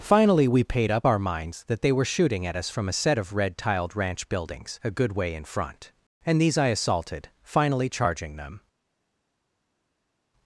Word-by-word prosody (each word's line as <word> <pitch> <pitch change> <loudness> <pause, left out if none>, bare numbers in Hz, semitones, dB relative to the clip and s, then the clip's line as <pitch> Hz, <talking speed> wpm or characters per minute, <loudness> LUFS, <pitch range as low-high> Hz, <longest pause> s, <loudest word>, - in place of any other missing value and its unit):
Finally 205 -9 +6
we 125 0 +4
paid 115 -3 0
up 110 +2 +2
our 105 - +5
minds 85 -3 -5
that 115 - -3
they 140 - +4
were 130 0 +2
shooting 115 - +1
at 85 - -5
us 90 -1 -4
from 105 -4 -4
a 95 - -4
set 150 +7 +2
of 100 -2 -5
red 95 -4 -1
tiled 90 -4 -2
ranch 95 -3 -4
buildings - - -7
a - - -2
good 125 -5 -1
way 90 -4 -3
in 75 -1 -10
front, - - -8 0.3
and 165 -1 +3
these 160 -2 +4
I 145 -4 +3
assaulted, 110 -6 -2
finally 135 -4 +1
charging 80 -6 -2
them. 85 +8 -14
105 Hz, 185 wpm, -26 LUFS, 90-135 Hz, 0.3 s, Finally